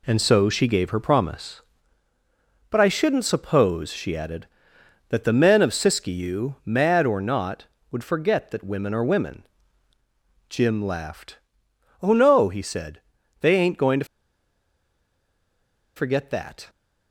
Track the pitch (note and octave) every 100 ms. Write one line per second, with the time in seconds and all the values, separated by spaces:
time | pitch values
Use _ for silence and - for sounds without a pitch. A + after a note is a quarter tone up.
0 | - A2 - G#2+ G2+ - B2 G2+ F2+ A2
1 | - C#3 E2 D2+ - - _ _ _ _
2 | _ _ _ _ _ _ _ G#3+ G3+ -
3 | D#4 C4+ - D#3+ - D3+ G2+ E2 D#2 -
4 | - D#2+ D#2 E2 - _ _ _ _ _
5 | _ A#2 - A#2 E3+ G#3+ D3+ - G3 -
6 | - F2+ F2+ F#2 B2+ C3+ - A#2 D#3 F3
7 | C#3 G2 G2+ C3+ F#2 - _ _ _ B2
8 | - D#3+ D#3+ G#3 - A2+ G2 G2+ G2+ A2
9 | A#2+ G3 E2+ F2 _ _ _ _ _ _
10 | _ _ _ _ _ - A#2+ G#2+ G2+ F2
11 | D#2 - - - _ _ _ _ _ _
12 | F#3 A3+ C4+ C4+ G2+ G2 F#2 F#2 D#2 D#2
13 | _ _ _ _ D#3 F#3+ F3+ D#3 C3 C3+
14 | - _ _ _ _ _ _ _ _ _
15 | _ _ _ _ _ _ _ _ _ -
16 | C3+ C3+ - A2+ - - - _ _ _
17 | _